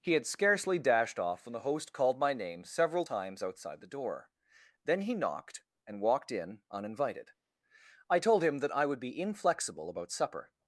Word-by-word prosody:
"He 175 - +2
had 155 - +4
scarcely 200 -3 +4
dashed 115 -7 +4
off 90 +1 -2
when 120 - -12
the 115 - -5
host 145 +5 -3
called 130 -2 +3
my 140 0 +3
name 85 -8 -8
several 165 - +1
times 95 - -6
outside 95 - -7
the - - -19
door. - - -7 0.5
Then 185 - +3
he 230 +5 -1
knocked 220 - -4 0.2
and 105 -1 -11
walked 110 - +2
in, 100 +4 -6
uninvited. 110 - -4 0.8
I 175 - +6
told 215 -1 +5
him 150 -4 +3
that 145 +1 -1
I 145 +1 +4
would 145 -2 -1
be 125 +4 -8
inflexible 185 -3 0
about - - -8
supper. - - -3
145 Hz, 185 wpm, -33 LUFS, 110-175 Hz, 0.8 s, I